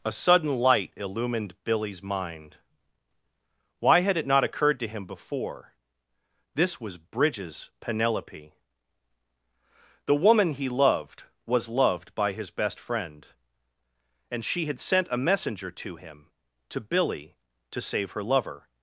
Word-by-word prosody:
A 110 - -2
sudden 155 +4 +4
light 130 +1 +4
illumined 105 0 -4
Billy's 105 -5 -2
mind. 90 -6 -6 1.2
Why - - +7
had 190 -1 +1
it 160 - -1
not 135 0 +5
occurred 150 -2 +2
to 115 - -3
him 105 -2 -8
before? - - -8 0.8
This 175 -1 +1
was 100 -6 -8
Bridge's 100 - -2
Penelope! 110 -9 -3 1.6
The 145 - +5
woman 200 +1 +5
he 135 -1 -3
loved 125 - +1 0.2
was 120 -1 0
loved 95 -8 +1
by 105 -1 +1
his 105 -1 -7
best 105 +1 -3
friend. 90 -11 -6 1.0
And 120 -2 -4
she 170 -3 +1
had 145 -4 -4
sent 185 -1 +2
a 125 - 0
messenger 125 - 0
to 85 -1 -9
him, 75 -3 -17 0.4
to - - -4
Billy, 105 - -1 0.4
to - - -4
save 100 -3 -2
her 105 - -5
lover. 130 +3 -1
115 Hz, 135 wpm, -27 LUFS, 95-140 Hz, 1.6 s, Why